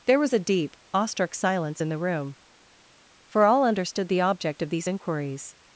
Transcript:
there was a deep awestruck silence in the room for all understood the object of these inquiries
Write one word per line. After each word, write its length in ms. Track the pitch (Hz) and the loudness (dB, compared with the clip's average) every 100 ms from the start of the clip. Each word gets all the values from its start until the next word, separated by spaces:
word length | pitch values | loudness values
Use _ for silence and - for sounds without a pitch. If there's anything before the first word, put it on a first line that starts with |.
there 140 | - 269 | 4 4
was 140 | 294 | 4
a 60 | 226 | 0
deep 360 | 175 190 147 - - | 2 0 0 -8 -4
awestruck 400 | 190 220 - 175 | -2 -2 -2 -4
silence 480 | - 190 190 156 151 | -2 -2 0 -4 -4
in 100 | 160 | -4
the 100 | 156 | -2
room 380 | 180 165 139 139 _ _ _ _ _ _ _ _ _ | -2 -2 -6 -12 _ _ _ _ _ _ _ _ _
for 180 | 214 | 4
all 180 | 208 254 | 6 6
understood 460 | 254 202 180 - 180 | 4 0 -2 -4 0
the 120 | 180 | 2
object 420 | 180 190 165 147 | 2 0 -4 -4
of 80 | 151 | -4
these 180 | 165 170 | -2 -4
inquiries 680 | 190 - 151 143 135 - - _ | -4 -4 -4 -4 -8 -12 -20 _